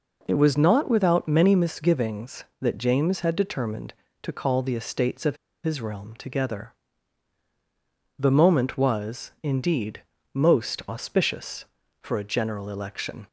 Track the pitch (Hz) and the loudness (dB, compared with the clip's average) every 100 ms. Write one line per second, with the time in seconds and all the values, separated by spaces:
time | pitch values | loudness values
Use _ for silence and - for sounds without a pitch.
0 | _ _ - 170 147 135 156 247 - 226 | _ _ -2 4 4 6 4 4 2 2
1 | 185 170 - 151 190 190 170 - 160 151 | 4 2 2 4 6 4 2 0 0 2
2 | 110 104 123 - - _ 127 - 120 127 | 0 -4 -10 -14 -20 _ -2 0 0 2
3 | 160 190 170 165 202 - 113 107 113 _ | 0 0 -2 0 -2 -2 -4 -4 -10 _
4 | _ _ - - 139 127 131 117 - - | _ _ -10 -4 0 0 0 -4 -4 -2
5 | 123 - 151 135 _ _ 165 147 110 101 | -2 0 -4 -4 _ _ -6 -4 -6 -8
6 | 101 113 139 139 131 104 117 _ _ _ | -12 -12 -6 -4 -4 -6 -10 _ _ _
7 | _ _ _ _ _ _ _ _ _ _ | _ _ _ _ _ _ _ _ _ _
8 | _ - 135 135 175 156 127 - 135 110 | _ 0 2 6 6 4 0 0 0 0
9 | 104 120 - _ 147 135 175 151 107 - | -6 -10 -16 _ -4 -2 0 -2 -2 -8
10 | _ _ _ 135 160 139 - - - 120 | _ _ _ 0 4 4 0 -10 -10 -10
11 | - 190 - - - - - _ _ _ | -2 0 0 -6 -12 -14 -18 _ _ _
12 | - 110 101 120 110 104 101 101 98 - | -6 -6 -2 -2 -2 -4 -8 -8 -8 -8
13 | - - 101 | -10 -12 -14